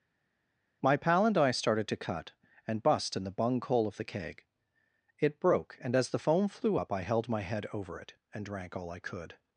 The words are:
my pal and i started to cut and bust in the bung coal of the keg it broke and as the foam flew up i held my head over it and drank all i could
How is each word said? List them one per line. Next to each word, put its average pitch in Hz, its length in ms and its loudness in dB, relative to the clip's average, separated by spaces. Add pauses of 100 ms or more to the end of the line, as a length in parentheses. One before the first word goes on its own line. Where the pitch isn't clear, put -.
(840)
my 139 140 6
pal 175 300 4
and 208 100 2
i 139 140 6
started 110 380 0
to 107 80 -2
cut 85 340 -6 (360)
and 110 160 -4
bust 139 320 2
in 95 80 -4
the 95 80 -4
bung 120 300 0
coal 117 260 2
of 101 100 -6
the 110 80 -8
keg 80 400 -10 (760)
it 147 200 0
broke 127 400 2
and 123 160 -2
as 127 140 4
the 120 100 -2
foam 185 300 2
flew 208 280 0
up - 180 -2
i 95 100 -2
held 113 260 0
my 110 120 0
head 101 320 -4
over 90 260 -8
it - 160 -16 (180)
and 104 140 -8
drank 95 300 -8
all 87 140 -6
i 90 100 -10
could - 380 -10 (180)